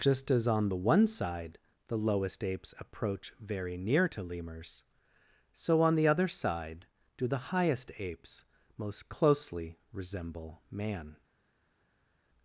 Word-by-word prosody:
Just 135 0 +3
as 120 -2 +4
on 110 -3 +3
the 90 -1 -3
one 175 - +8
side 85 - -4 0.3
the 115 - -2
lowest 105 -1 0
apes 95 -1 -4
approach 100 -3 -5
very 95 -5 -5
near 135 - +4
to 110 - -4
lemurs, 85 -2 -9 0.7
so 165 -1 +3
on 165 0 +6
the 155 -1 +5
other 180 +5 +5
side 85 - -3 0.3
do 125 - 0
the 130 -1 -3
highest 160 -9 +1
apes 90 -5 -8 0.3
most 105 -2 -8
closely 140 - +2 0.2
resemble 85 -5 -8
man. 95 -7 -6
105 Hz, 130 wpm, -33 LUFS, 85-135 Hz, 0.7 s, one